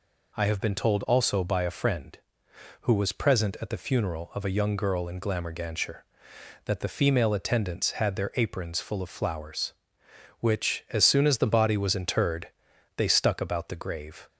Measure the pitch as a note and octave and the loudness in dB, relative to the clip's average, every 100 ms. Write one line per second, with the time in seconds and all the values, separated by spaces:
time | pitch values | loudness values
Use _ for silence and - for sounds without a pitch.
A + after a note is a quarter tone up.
0 | _ _ _ - G#2 G#2 A2 G2 A2+ G#2 | _ _ _ -2 0 2 0 2 2 2
1 | - B2+ - G2+ F2+ F#2 F2+ - A#2+ E2+ | 2 2 4 0 0 0 0 0 -2 -2
2 | - - _ _ _ - - - - G#2 | -6 -20 _ _ _ -20 -20 -6 0 2
3 | G2+ - D3 A#2+ G#2 - - - - B2+ | 2 0 2 2 2 -4 -6 -6 0 0
4 | G2+ D#2+ E2+ G#2+ G2 F#2+ G#2 G2 G2+ F2+ | 0 -4 -6 -4 -2 0 0 0 0 0
5 | F2 F2+ G2+ F#2 E2+ E2+ E2 E2+ - E2 | -2 -4 -4 -2 -4 -6 -6 -4 -6 -8
6 | _ _ - - - - - G#2 G2 - | _ _ -20 -20 -20 -12 -4 -2 -4 2
7 | C#3 C3 A2+ G#2 - A#2+ F#2+ E2+ - - | 4 4 4 0 0 0 0 -2 -4 -2
8 | G#2+ G2 G2 - A2+ - E2+ E2+ - G2+ | -2 -2 -4 -2 -2 -2 -6 -6 -4 -4
9 | F#2 - F#2+ D#2+ D#2 - - _ _ _ | -4 -4 -4 -4 -8 -8 -8 _ _ _
10 | _ - - _ A#2 G#2+ - - _ A2 | _ -20 -20 _ 0 2 0 -4 _ 2
11 | - C3+ D3 C3 A#2+ A2+ A2 G#2 G2 F#2+ | 4 6 4 2 4 4 4 2 2 0
12 | F#2 - F#2 E2 - _ _ _ _ - | 0 0 0 -2 -8 _ _ _ _ -2
13 | G#2 - A2+ F#2 F2 E2+ - E2+ - D#2+ | 2 4 2 0 -2 -4 -4 -8 -6 -6
14 | D2+ - - | -8 -16 -20